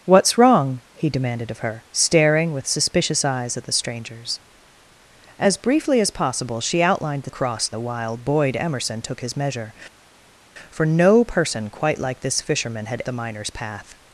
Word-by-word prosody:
"What's 190 +1 +7
wrong?" 220 - +5
he 160 - -2
demanded 120 -4 -4
of 110 - -11
her, 115 0 -7
staring 155 0 +4
with 135 -2 -7
suspicious 155 +1 +2
eyes 125 -4 -2
at 125 - -10
the - - -12
strangers. 115 0 -3 1.0
As 200 -1 +3
briefly 275 +3 +2
as 205 - +3
possible 125 -2 -3
she 170 +9 0
outlined 160 -6 +1
the 130 0 -12
crossed 120 -5 -3
the 110 - -9
while 115 -1 -6
Boyd 140 +2 0
Emerson 120 -8 -3
took 130 +3 -9
his 125 +1 -7
measure, 120 -6 -5 0.9
for 160 - -2
no 180 +9 +6
person 115 - -2
quite 155 +5 -1
like 130 -1 -6
this 135 -1 0
fisherman 120 -8 -3
had 120 +2 -6
the 130 - -6
miner's 115 -3 -7
path. 105 -4 -12
130 Hz, 165 wpm, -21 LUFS, 115-160 Hz, 1.0 s, What's